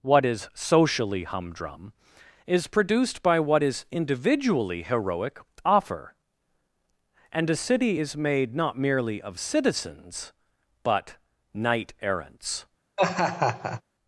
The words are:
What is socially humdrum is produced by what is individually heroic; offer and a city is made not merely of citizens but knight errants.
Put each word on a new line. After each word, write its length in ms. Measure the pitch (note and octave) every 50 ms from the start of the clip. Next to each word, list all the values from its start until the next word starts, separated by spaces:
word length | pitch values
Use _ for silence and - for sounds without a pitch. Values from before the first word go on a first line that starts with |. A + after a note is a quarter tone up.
What 240 | - C3 C#3+ C#3+ C3
is 240 | B2 A#2 G#2 - - _
socially 680 | - - - E3+ D#3+ E3 D3 - - A#2 G2+ G2+ F#2 F2
humdrum 680 | - - F#2 F2 F2 E2+ - E2+ D2+ D2 D#2+ F2+ G#2+ _ _ _ _ _ - - - _ _ _
is 180 | - F3+ F3+ -
produced 560 | - - G#3+ G#3 F3 G#3+ A#3+ C4 A#3+ - -
by 180 | - F3+ E3+ E3
what 240 | D#3 D3 D3+ D3+
is 220 | D3 C#3 A#2+ - - _
individually 920 | - E3+ E3 C#3 C#3 B2 B2+ G#3+ D4 C#4+ C4+ B3 F#3 C3 G#2+ F#2 F2 E2+
heroic; 580 | E2+ G2+ B2 A#2 G2+ F#2+ F2 E2+ G2+ C3 _ - - _ _ - _
offer 500 | F3 G3+ G3+ - - F2+ D#2 B1 - _ _ _ _ _ _ _ _ _ _ _ _ _ _ _ _ _ _ _ _ _ _ _ _
and 180 | - D#3+ E3 D#3+
a 60 | D#3+
city 440 | - - - B3 B3 B3+ A#3 F#3+ D#3+
is 180 | D3+ C#3+ -
made 380 | D3 D3+ D3 C#3+ C#3 C3+ A#2 A#2
not 240 | D#3+ E3 C3+ A2+ B2+
merely 420 | C3+ C#3 C#3 C3 A#2+ A2+ G#2+ G2+
of 200 | F#2+ G#2 F2+ F#2
citizens 920 | - - - D#4 C4+ B3+ D3+ - - - C#2+ C#2+ - F2 - - - - _ _ _ _ _ _ _ _ _ _ _
but 340 | A#2+ G#2+ G2 - - - _ _ _ _ _ _ _ -
knight 420 | G#2+ A2 A#2+ A#2 A#2 A2+ - - _
errants. 680 | A2 G2+ F#2+ F2 C#2+ - - _ - - - - - _ _ _ _ _ _ - F#3+ - - - F3 - - - D3 A#2+ G#2+ - - G2+ - - _ _ _ _ _